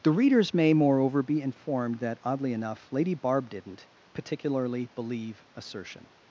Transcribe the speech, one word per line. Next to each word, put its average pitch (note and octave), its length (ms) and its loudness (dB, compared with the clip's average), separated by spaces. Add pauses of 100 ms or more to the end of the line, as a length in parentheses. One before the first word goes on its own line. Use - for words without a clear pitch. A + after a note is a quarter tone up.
The D#3 80 4
readers A#3 400 4
may, D#3+ 220 6
moreover, C#3 480 4
be D3 200 -2
informed B2+ 580 -4
that, A#2 240 -4
oddly C3+ 300 -2
enough, A2 380 -6
Lady D#3+ 220 0
Barb C3 380 -2
didn't F#2+ 340 -14 (280)
particularly C3 840 -4
believe A2+ 500 -10 (100)
assertion. - 520 -16 (220)